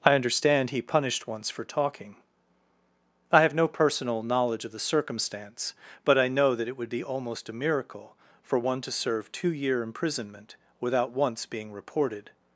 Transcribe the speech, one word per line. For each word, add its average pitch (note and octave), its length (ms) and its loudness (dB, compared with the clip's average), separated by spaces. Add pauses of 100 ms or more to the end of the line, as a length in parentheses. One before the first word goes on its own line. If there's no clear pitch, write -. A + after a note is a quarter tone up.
I C#3+ 120 8
understand C3+ 540 2
he C3 120 -4
punished C#3 460 0
once A2 220 -8
for - 140 -8
talking. C#3 520 -4 (1160)
I D#3+ 100 10
have D#3 120 4
no D#3+ 140 4
personal C3 560 0
knowledge A#2+ 420 0
of G#2+ 60 -8
the G#2+ 80 -14
circumstance, G#2+ 960 -4 (300)
but C#3 140 6
I B2+ 100 4
know C3+ 280 4
that A2+ 120 -2
it C3 80 -8
would A#2+ 140 -8
be A#2+ 140 -4
almost B2+ 440 -8
a A2+ 60 -10
miracle A#2+ 640 -6 (260)
for - 160 0
one B2+ 240 0
to B2 100 -10
serve A2+ 400 -4
two F3 220 -2
year' C3+ 300 -2
imprisonment A2 720 -6 (240)
without B2 320 0
once B2+ 340 -2
being G#2+ 260 -8
reported. G#2+ 600 -4 (240)